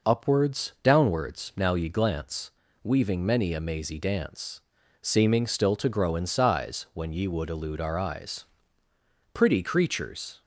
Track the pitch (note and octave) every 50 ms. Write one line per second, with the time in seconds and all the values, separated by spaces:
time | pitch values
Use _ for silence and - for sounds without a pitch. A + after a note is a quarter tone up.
0 | _ A2 A#2 - - - C#3 C#3 C#3+ C#3+ C3+ - - - _ _ - B2+ C#3 D#3
1 | D3 A2 E2+ D#2+ D2 A#1+ - - - - _ - F#2+ F#2 F2+ F2+ E2+ D#2 F2 A2
2 | A2 A2 E2+ D2 C#2 - - - - - _ _ _ _ _ _ _ G2 B2+ C3+
3 | A#2 G2 F#2+ F2+ F2 G2+ A#2+ B2 G#2 F2 E2 D#2 D#2+ E2 D#2+ D#2+ D#2 - D#2+ D#2
4 | - F#2+ G2+ F#2 E2+ - - - - - - - _ _ _ _ _ _ _ _
5 | - - - A2 A2 A2 A2+ A#2 A#2+ A#2 - - G#2+ G2 G#2 - - C3 G#2+ G#2
6 | F#2 E2+ E2 E2+ F2+ F2 - - B2+ B2 F#2 D2 A#1+ - - - - _ _ E2+
7 | D#2+ E2 D#2 F2 G2 F#2+ E2+ E2 D#2+ D#2+ E2 D#2+ D#2+ D#2 D#2 E2 E2 D#2+ D#2+ F2
8 | G2 F#2 - - - - - - - _ _ _ _ _ _ _ _ _ _ _
9 | _ _ _ _ _ _ _ - A#3 A3+ C#3+ F#2+ F2+ - - F3 F3+ - - -
10 | C2+ G#1+ - - - - - - _